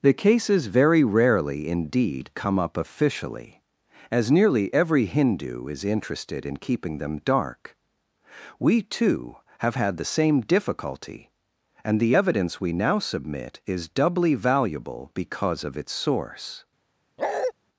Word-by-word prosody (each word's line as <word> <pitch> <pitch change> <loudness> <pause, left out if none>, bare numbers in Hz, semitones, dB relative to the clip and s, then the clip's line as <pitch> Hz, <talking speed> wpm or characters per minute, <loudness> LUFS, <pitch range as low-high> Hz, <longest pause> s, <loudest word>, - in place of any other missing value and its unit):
The 140 -1 +7
cases 205 - +3
very 150 +5 +6
rarely 80 - +2
indeed 85 - -2
come 100 -1 -1
up 85 -3 -2
officially, - - -3 0.5
as 120 +1 +1
nearly 150 - +4
every 155 -9 +3
Hindu 95 - -1
is 75 -2 -8
interested 105 -7 -4
in 70 0 -6
keeping 90 - -5
them 75 +1 -6
dark." - - -1 0.8
We, 230 0 +3
too, 200 - -1 0.2
have - - -1
had 100 -4 -1
the - - -6
same 155 -3 +3
difficulty, 185 - -3 0.5
and 105 0 +1
the 115 +2 +4
evidence 100 - +2
we 85 -2 -2
now 150 - +1
submit 75 - -6
is 90 -3 -5
doubly 170 - +2
valuable 130 +2 -1
because - - -4
of - - -8
its - - -7
source. - - -4
115 Hz, 130 wpm, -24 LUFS, -, 0.8 s, The